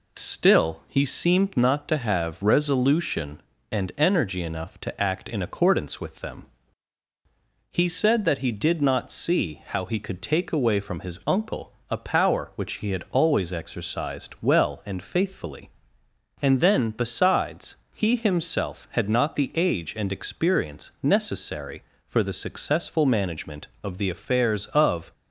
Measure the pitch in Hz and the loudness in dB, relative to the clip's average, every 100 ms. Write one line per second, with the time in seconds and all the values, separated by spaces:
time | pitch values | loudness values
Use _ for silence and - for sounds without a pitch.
0 | _ - - - 185 196 82 - _ 139 | _ -6 -4 2 4 6 4 -4 _ 0
1 | 143 - 170 180 196 - 123 147 - 151 | 2 2 2 4 2 2 2 2 -2 -2
2 | 117 92 85 80 104 131 147 131 131 156 | 2 0 0 0 4 4 4 2 4 2
3 | - - 73 76 _ _ _ 107 92 - | 0 -4 -6 -10 _ _ _ -2 -2 0
4 | 160 196 101 95 82 80 82 - - - | 2 2 0 -2 -4 -4 -8 -8 -10 -2
5 | 101 92 - 101 90 - 180 147 73 - | -2 -2 -6 -6 -6 0 2 2 -2 -8
6 | 82 - 73 64 - _ _ _ _ _ | -10 -8 -10 -10 -18 _ _ _ _ _
7 | _ _ _ _ _ _ _ - 175 - | _ _ _ _ _ _ _ 0 0 2
8 | 214 233 190 131 127 104 151 170 139 131 | 2 4 2 0 -2 0 0 2 2 2
9 | - - - 175 87 76 - 98 92 110 | -2 -4 0 0 0 -6 -6 -4 -2 -4
10 | - 92 - 165 175 156 120 104 - 85 | -4 -8 0 0 0 0 2 0 -2 -6
11 | 90 82 - 185 220 73 - _ _ 113 | -6 -6 -2 -2 -2 -8 -8 _ _ -8
12 | - 160 185 104 73 - 95 - 104 92 | -2 0 2 0 -2 -6 -6 -4 -4 -4
13 | - 127 160 123 85 87 - 92 - - | 0 2 4 2 0 -4 -6 -8 -6 -6
14 | 73 71 - - 113 160 87 71 - 92 | -6 -8 -12 -4 2 4 2 -2 -8 -8
15 | - 175 190 - 80 71 - _ _ _ | -4 -2 -2 -4 -10 -10 -16 _ _ _
16 | _ _ _ _ 139 131 175 196 117 107 | _ _ _ _ 2 4 4 2 0 -2
17 | 120 - 185 151 80 82 - - _ - | -4 2 2 2 -2 -8 -14 -14 _ -2
18 | 214 233 208 180 - - 78 - - - | 0 2 2 2 0 0 -2 -6 -4 -2
19 | 101 113 147 - 139 - 180 101 82 - | 2 2 2 0 -2 0 0 -2 -4 -4
20 | 101 98 - - 165 175 78 71 - _ | -4 -4 -8 -2 0 2 -2 -8 -16 _
21 | 139 208 - 95 - 76 71 76 _ _ | 0 2 0 -4 -4 -6 -8 -12 _ _
22 | _ 117 98 - 98 - - 160 - - | _ 0 0 -2 -4 -6 -2 0 0 0
23 | 143 113 92 82 - 73 - _ 104 95 | 2 2 0 -4 -8 -12 -14 _ -8 -2
24 | 98 85 - 127 120 104 - 147 147 87 | -4 -4 -2 0 2 0 0 2 2 0
25 | 82 _ _ | -6 _ _